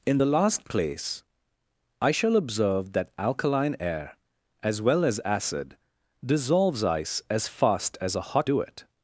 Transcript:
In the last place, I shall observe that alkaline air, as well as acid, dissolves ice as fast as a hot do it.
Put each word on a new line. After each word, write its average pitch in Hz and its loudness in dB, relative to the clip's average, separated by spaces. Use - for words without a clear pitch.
In 139 2
the 139 4
last 165 2
place, - -4
I 135 4
shall 226 2
observe 101 0
that 92 -2
alkaline 139 -2
air, 80 -6
as 107 -2
well 151 2
as 110 0
acid, 78 -4
dissolves 147 2
ice 80 -2
as 110 -2
fast - 0
as 92 -4
a 92 -2
hot 139 0
do 135 0
it. - -12